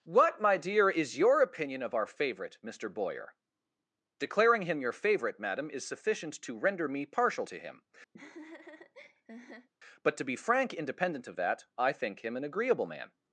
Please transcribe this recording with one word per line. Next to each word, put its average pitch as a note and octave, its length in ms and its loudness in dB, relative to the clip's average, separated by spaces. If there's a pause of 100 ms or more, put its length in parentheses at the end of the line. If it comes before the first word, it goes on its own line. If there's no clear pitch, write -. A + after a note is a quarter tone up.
"What, B3+ 360 4
my G3+ 160 4
dear, G3+ 320 4
is C3+ 300 0
your C4 240 6
opinion C3+ 400 -2
of A2+ 100 -4
our G#2+ 140 2
favorite, F#2+ 560 -4
Mister A2 260 -8
Boyer?" E2+ 460 -4 (800)
"Declaring A3 460 4
him E3 180 -2
your A#2+ 120 -2
favorite, E3 460 0
madam, G#2 300 -4
is C3+ 160 -8
sufficient - 560 -4
to A#2+ 160 -8
render E3 320 0
me C#3 160 -4
partial G3+ 420 0
to F2+ 120 -12
him; D2+ 240 -12 (2250)
but D#3 140 2
to C#3+ 60 -6
be B2+ 120 -4
frank, B3+ 360 0
independent D3+ 540 -4
of F#2+ 100 -14
that, F2+ 280 0 (100)
I B2+ 160 2
think G#2+ 320 -6
him A2+ 120 -4
an C3+ 80 -6
agreeable E3 420 0
man." C#2+ 260 -12 (200)